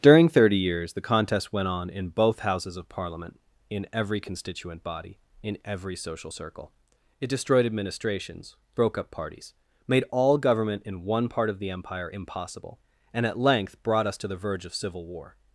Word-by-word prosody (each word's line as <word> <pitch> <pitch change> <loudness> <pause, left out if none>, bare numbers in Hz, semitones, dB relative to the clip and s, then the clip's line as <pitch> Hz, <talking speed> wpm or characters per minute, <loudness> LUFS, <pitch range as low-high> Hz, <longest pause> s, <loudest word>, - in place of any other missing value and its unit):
During 155 +3 +12
thirty 110 -10 +7
years 85 -3 -1
the - - -7
contest 110 -3 +2
went 95 -2 0
on 90 -1 -3
in 95 -1 -6
both 110 +5 +3
Houses 95 -3 -2
of 90 -2 -12
Parliament, 85 -2 -9 0.3
in 100 -2 -5
every 110 -2 -1
constituent 90 -3 -9
body, 80 -1 -9 0.2
in 105 -3 -5
every 95 -2 -7
social 80 -2 -9
circle. - - -12 0.5
It 135 - -4
destroyed 130 -2 +4
administrations, 105 -2 -5 0.2
broke - - +3
up - - -5
parties, - - -10 0.3
made 130 0 +5
all 135 +3 +5
government 110 -6 +2
in 95 -4 -9
one 115 +4 +1
part 115 -1 0
of 100 - -6
the 95 -2 -5
empire 90 0 -7
impossible, 95 -3 -10 0.4
and 120 0 +1
at 110 0 -2
length 125 -6 +3
brought 110 -1 +3
us 100 0 -3
to 105 - -6
the 95 - -6
verge 95 -1 -5
of 85 - -14
civil 90 -4 -5
war. 85 -1 -14
100 Hz, 180 wpm, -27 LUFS, 90-110 Hz, 0.5 s, During